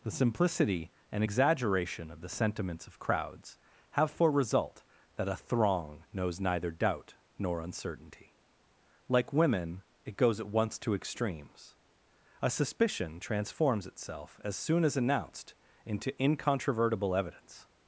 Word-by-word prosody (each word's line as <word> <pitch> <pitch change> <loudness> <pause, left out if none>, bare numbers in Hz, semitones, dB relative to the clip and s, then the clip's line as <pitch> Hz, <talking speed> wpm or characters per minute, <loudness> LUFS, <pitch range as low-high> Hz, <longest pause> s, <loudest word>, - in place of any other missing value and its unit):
The 110 - -4
simplicity 115 - +2 0.2
and 105 0 0
exaggeration 105 - +2
of 80 0 -15
the 90 - -10
sentiments 105 -7 -2
of - - -20
crowds - - -3 0.3
have 155 - +3
for 160 +1 +4
result 140 -5 +1 0.3
that - - -1
a - - -1
throng 95 -10 0
knows 90 -2 -2
neither 90 -2 0
doubt 80 - -1 0.2
nor 90 -4 -2
uncertainty. 85 +2 -9 0.7
Like 125 +2 +3
women, 95 - +2 0.2
it 105 - -9
goes 115 -3 +4
at - - -5
once 110 +1 +1
to 110 -5 0
extremes. 95 -6 -6 0.7
A - - +3
suspicion 130 - 0
transforms 105 - 0
itself - - -11
as 100 -2 -2
soon 165 +7 +2
as 150 - +3
announced 130 - -1 0.3
into 115 +5 -3
incontrovertible 115 -8 +2
evidence. 95 -3 -4
105 Hz, 130 wpm, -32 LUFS, 90-130 Hz, 0.7 s, for